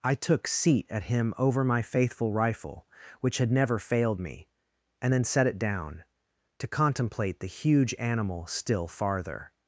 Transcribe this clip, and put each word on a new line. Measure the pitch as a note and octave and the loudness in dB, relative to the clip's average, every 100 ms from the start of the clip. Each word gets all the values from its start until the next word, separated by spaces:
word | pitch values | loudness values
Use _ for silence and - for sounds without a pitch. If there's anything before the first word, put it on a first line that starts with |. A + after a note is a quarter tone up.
I | B2+ | 0
took | C#3 - D#3+ - | 0 2 0 0
seat | - E3+ B2 - | 0 2 2 0
at | A2 | -6
him | F#2+ A#2+ A2+ - | -2 0 0 2
over | C3+ B2+ | 2 2
my | C3 A#2+ | 2 0
faithful | A2 C3 B2 - A2+ | 0 0 0 0 -2
rifle, | G#2+ A2+ A2+ D#2 F2+ _ - - - | 2 0 0 -10 -14 _ -20 -20 -4
which | B2+ - | -2 0
had | B2 | 2
never | C3 C3 A2+ | 2 2 0
failed | - A#2+ A#2 F#2+ | 0 0 2 -2
me, | E2+ B1 - _ _ _ _ _ | -6 -10 -18 _ _ _ _ _
and | B2 | 0
then | B2+ | 2
set | A#2+ C#3 B2+ | 2 2 2
it | G2 | 2
down, | A2 G2 D#2 D#2 - _ _ _ _ _ | -2 -2 -6 -12 -18 _ _ _ _ _
to | - | -6
contemplate | - D3+ C3+ A#2 - G2+ F2 | 0 0 2 -2 -2 -4 -4
the | F#2 | -10
huge | - D3+ D3 B2 - | -2 4 4 4 0
animal | A#2 A#2 G2+ E2+ F2 | -2 -2 -2 -4 -8
still | - - G#2 E2+ | -8 -2 -2 -2
farther. | - G2+ F#2+ E2+ A#1 - _ | -4 -2 -2 -4 -10 -12 _